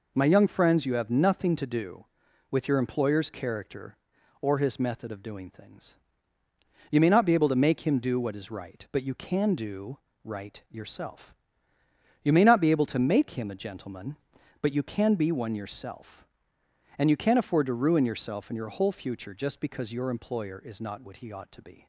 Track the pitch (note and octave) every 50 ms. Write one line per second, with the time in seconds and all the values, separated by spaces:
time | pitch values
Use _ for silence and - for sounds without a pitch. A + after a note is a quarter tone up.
0 | _ _ _ C3 C#3 D3+ F3 G3+ G#3 F#3 - - F3+ E3 E3 E3 C3 C3+ A#2+ A#2+
1 | A2+ G#2 A#2+ C3 E3 G3 F#3 - - F3+ E3 - C#3+ B2 A#2+ A#2 G#2 F2+ F2+ F#2
2 | G#2 _ _ _ _ _ _ _ _ _ - C3+ - - C#3 C3+ B2 - - D#3
3 | C3+ C#3 D3 D#3+ D#3 - - - - B2 A2+ G#2+ F#2+ _ - G2+ G2 G#2+ - _
4 | _ _ _ _ _ _ _ _ - C#3 C#3+ C#3 C#3+ C3+ - - B2+ B2 A#2 _
5 | - A2+ G#2+ G2 - A2 G#2 G2 F#2 F2+ _ - G2+ G#2 G#2 G2+ - - - _
6 | _ _ _ _ _ _ _ _ _ _ _ _ _ _ _ _ - _ - D3+
7 | D#3+ E3+ G3 A3+ G#3+ F3+ E3 E3 D3+ C#3 C3 B2+ C#3 D#3 E3 - - D#3+ C#3+ B2+
8 | A2+ B2+ B2 B2+ A#2+ A2+ G2+ G#2 F#2+ - A2+ G2+ F2 E2+ - _ - _ - C#3
9 | C3 C3+ B2+ - - - F3+ F#3+ G#3 G#3+ F#3 B2 A2+ G#2 G2 F#2+ G2 A2 C#3 _
10 | _ _ _ _ _ A2 G#2+ G2 G2+ G#2 _ - _ _ - A2+ G#2+ - - -
11 | E3+ G#2+ C#2+ - - - _ _ _ _ _ _ _ _ _ _ _ _ _ _
12 | _ _ _ _ _ D3 D3+ E3+ G3+ A3+ A#3+ G3+ E3 D#3 D#3 D3 D3 - - B2+
13 | B2 C3+ F3+ C#4 D4 - - C3+ A2+ G2+ G2 F#2+ - G#2+ G2 F#2+ - G2+ G2 F#2
14 | F#2+ C3 D3+ _ _ _ _ _ _ _ _ _ - D3 C#3 C#3+ C3+ - - -
15 | G#3 A3 G#3+ E3+ D3+ E3 E3+ C3 A#2 A2+ A2 G#2 G2+ - - - - B2 F#2+ -
16 | - - - - _ _ _ _ _ _ _ _ _ _ _ _ _ _ - -
17 | C#3+ D#3 D3+ - - G#3+ A#3+ B3+ - - F3+ D#3+ C#3+ C3 B2 A#2 C3 D#3 E3+ D#3+
18 | C3 A#2 G#2+ - - - G#2 G2+ - - A#2 A2 A2 G#2+ - - F#3+ G3+ F#3+ -
19 | - C3 A#2+ - - G#2 F#2+ - C#3 C#3+ - _ - C#3+ - - B2 G#2 A#2 A#2+
20 | B2+ C3 B2 A#2 - - B2+ A2+ G#2+ G2 F#2+ F#2+ - C3 G2+ - A2+ G#2+ G2+ G2+
21 | C3 G2 F#2+ - B2+ A2 G#2 G2 F#2 _ - - - F#2 F2 G2+ _